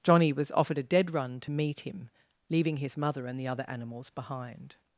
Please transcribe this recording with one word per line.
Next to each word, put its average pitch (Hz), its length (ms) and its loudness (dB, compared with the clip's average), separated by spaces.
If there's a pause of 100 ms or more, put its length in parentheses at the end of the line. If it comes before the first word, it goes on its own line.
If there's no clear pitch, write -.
Johnny 170 300 8
was 139 180 -2
offered 156 260 2
a 143 60 -2
dead 175 300 4
run 127 280 -2
to - 100 -6
meet 147 320 -2
him, 139 280 -10 (400)
leaving 160 280 2
his 135 200 -4
mother 147 300 -2
and 127 120 -6
the 131 80 -4
other 127 200 -2
animals 120 440 -10
behind. 127 680 -12 (200)